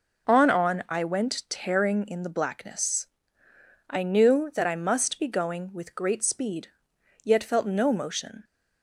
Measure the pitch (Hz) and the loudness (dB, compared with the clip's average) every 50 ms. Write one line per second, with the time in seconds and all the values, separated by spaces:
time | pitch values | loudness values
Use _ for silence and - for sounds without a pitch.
0 | _ _ _ _ _ - 233 262 285 285 - 180 175 175 180 180 - - 165 170 | _ _ _ _ _ 4 6 6 6 6 4 2 2 0 -2 -4 -6 -6 -4 -4
1 | 170 170 180 190 220 254 - - - _ - - - 185 185 190 202 202 202 208 | -4 -2 -2 -2 -2 -2 -4 -8 -8 _ -12 -8 -4 -2 0 2 2 2 0 -2
2 | 202 - 180 175 180 175 165 165 156 131 - - - - - - - - - - | -2 -4 -8 -8 -8 -6 -2 -2 -2 -2 -4 -10 -18 -14 -6 -6 -4 -2 -2 -4
3 | - _ _ _ _ _ _ _ _ _ _ - - _ _ _ _ - - 190 | -6 _ _ _ _ _ _ _ _ _ _ -20 -20 _ _ _ _ -6 -4 -4
4 | 185 180 185 214 220 240 262 285 311 302 277 - 170 175 165 165 165 185 233 254 | -2 2 4 6 6 8 6 4 0 -2 -4 -2 -2 -2 -2 -2 0 0 0 0
5 | - - - _ 320 254 214 190 170 170 175 175 180 185 196 175 170 - _ - | 0 -4 -2 _ -6 -4 -2 -2 -2 -2 -4 -6 -8 -10 -10 -12 -12 -12 _ -4
6 | 185 185 220 220 - - - - 269 220 175 160 - - _ _ _ _ _ _ | -2 -2 -2 0 -2 -4 -4 -4 -4 -4 -4 -6 -8 -12 _ _ _ _ _ _
7 | _ _ _ _ _ 208 220 220 220 - - 165 - 208 190 196 226 285 240 175 | _ _ _ _ _ 2 2 2 2 0 -2 0 0 0 0 2 2 2 2 0
8 | 131 - - - - - - - - _ _ _ _ _ _ _ | -2 -6 -8 -8 -10 -10 -18 -20 -20 _ _ _ _ _ _ _